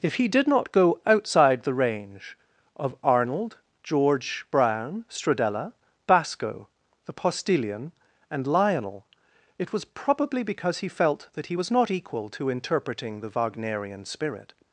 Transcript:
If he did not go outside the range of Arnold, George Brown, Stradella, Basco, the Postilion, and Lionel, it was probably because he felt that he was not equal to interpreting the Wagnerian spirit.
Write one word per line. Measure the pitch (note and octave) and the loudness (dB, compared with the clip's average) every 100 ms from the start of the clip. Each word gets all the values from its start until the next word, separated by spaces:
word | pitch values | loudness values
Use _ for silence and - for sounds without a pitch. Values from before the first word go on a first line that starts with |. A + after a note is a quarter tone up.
If | E3 | -2
he | - A#3+ | 0 2
did | B3+ C#4 | 2 4
not | C#4 - | 2 4
go | G3 F3+ - | 6 6 4
outside | - A3 - F3 C#3 B2+ | 2 2 4 6 6 6
the | C#3 | 0
range | C3 B2+ G#2+ G2+ G2 - - _ _ _ | 0 0 0 -10 -16 -18 -20 _ _ _
of | - C#3 - | -6 -6 0
Arnold, | C#3 B2 A#2+ D3+ A3+ - _ _ | 2 4 2 -2 -6 -10 _ _
George | - D3+ C#3+ C#3+ - - - | -2 2 4 2 -2 -10 0
Brown, | C#3 A#2+ A2 A#2+ G#3 - | 2 4 2 -6 -8 -10
Stradella, | - - C3 A2 G#2 E3+ _ _ _ - | -4 -2 2 0 -2 -8 _ _ _ 2
Basco, | F3 D3+ - A2 A2 G#2+ _ _ _ | 4 4 -8 -8 -8 -16 _ _ _
the | - | -16
Postilion, | - F3+ - - E3+ A2 G#2 D3 _ _ _ _ | -4 -4 -2 0 0 0 -6 -10 _ _ _ _
and | D3+ C3 | -6 0
Lionel, | E3+ G#3 E3 G2+ G2 _ _ _ _ _ - | 2 2 0 -4 -12 _ _ _ _ _ -8
it | F3+ | -6
was | G#3 | -6
probably | - - - C#4+ C#4 B3 | -8 -6 -2 0 0 -2
because | G#3+ G3 F3+ E3+ | -4 -4 -4 -4
he | - | -8
felt | - E3 C#3+ - | 0 0 0 -8
that | - C#3+ | -12 -6
he | |
was | F3 F3+ | -6 0
not | B3 A#3 | 2 2
equal | F#3 - A#2+ G#2+ | -2 -4 -8 -8
to | - C3+ | -4 -4
interpreting | B2+ - D#3 C#3 A#2 A#2 G#2+ | -4 -2 -2 -2 -8 -8 -10
the | G#2+ | -6
Wagnerian | A#2+ A2+ A2+ A2 G#2+ G2+ G2 | -2 -2 -2 -4 -4 -6 -10
spirit. | G2 - D#3 G#2 G#2 _ _ | -12 -6 -6 -6 -14 _ _